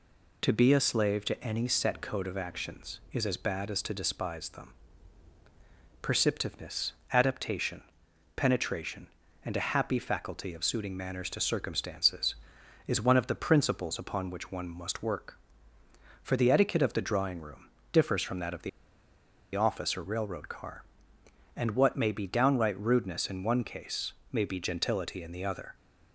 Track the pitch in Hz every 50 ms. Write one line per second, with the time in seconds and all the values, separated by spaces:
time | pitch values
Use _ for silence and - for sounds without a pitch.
0 | _ _ - _ - - _ _ - - 117 104 120 127 143 139 - - - 113
1 | 107 101 101 104 - - 113 - - 117 110 117 117 120 - - - 110 98 -
2 | - - - 101 92 92 92 98 90 90 87 - - - 170 - - - - -
3 | - - - 120 107 104 87 - - 104 95 95 101 104 104 - - - 101 98
4 | 90 - - - 98 87 82 80 - - - - - - - - - - - -
5 | - - - - - - - - - - - - - - - - - - - -
6 | - - 123 - - 151 - - - 104 - - 82 85 - - - - - _
7 | _ _ - 123 127 135 - - - - 104 90 - - - - - - _ _
8 | _ _ _ _ _ _ _ - - 131 127 123 - - 98 85 80 - - -
9 | 87 - _ _ _ - _ - - - 101 104 - - - 143 135 - 131 120
10 | - - 104 90 - - 85 - - 95 82 82 - - - 113 104 98 95 92
11 | 92 92 92 92 90 - - 107 - - 117 104 - - 82 82 - 87 82 80
12 | - - - - - - - - - - - - - - - - - - 123 -
13 | 104 123 127 127 107 - 113 - - - 165 147 - - 98 - 90 80 - -
14 | 101 - - 98 95 92 90 87 - - 95 90 90 87 85 87 87 82 - -
15 | - 113 104 - - - - - _ _ - - - - - - - - - -
16 | - - - - - - 143 127 127 120 135 170 202 202 - 160 147 120 - 117
17 | 98 - 107 98 98 95 92 85 78 76 67 - - - _ _ _ - - 160
18 | 147 - 107 90 - - 95 90 87 85 87 80 - 98 _ _ - _ _ _
19 | _ _ _ _ _ _ _ _ - _ - 98 107 113 - - 85 - - 92
20 | 82 90 107 113 110 101 90 76 - - - - - - - - - - _ -
21 | - _ - - - - _ - - _ - 180 120 113 104 123 135 139 - 143
22 | 120 107 101 107 101 90 - 120 127 139 139 123 113 107 95 98 104 113 123 123
23 | 104 95 82 - - - 98 92 92 110 120 127 113 - - 82 85 - - -
24 | - - - - - - - 117 104 - 95 92 87 - 87 85 - - 113 98
25 | 87 - - 95 85 82 87 90 92 98 92 90 - - - _ _ _ _ _
26 | - _